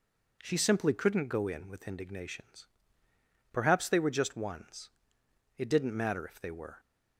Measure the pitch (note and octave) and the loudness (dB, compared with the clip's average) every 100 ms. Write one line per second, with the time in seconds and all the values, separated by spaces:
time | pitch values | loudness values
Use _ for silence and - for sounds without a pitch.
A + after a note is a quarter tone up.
0 | _ _ _ _ - F3 - G3+ D#3+ - | _ _ _ _ -4 0 4 6 4 4
1 | G3+ G3+ C3 A2+ G2+ D#2 F#2+ F#2+ - F#2+ | 2 2 0 0 0 -4 -8 -12 -10 -10
2 | F#2 G2 F2+ - _ - - _ _ _ | -8 -10 -10 -12 _ -20 -20 _ _ _
3 | _ _ _ _ _ - B2+ F3 - F3+ | _ _ _ _ _ 0 4 4 4 2
4 | D#3 C3 C3 A2+ G#2+ E2+ - - - _ | 2 2 0 -2 -6 -6 -14 -16 -18 _
5 | _ _ _ _ _ - B2 D3+ C3 A2 | _ _ _ _ _ -8 2 2 2 0
6 | A2+ F#2 D#2 - F2 E2 D2+ - _ _ | 0 0 -6 -10 -10 -8 -12 -16 _ _
7 | _ | _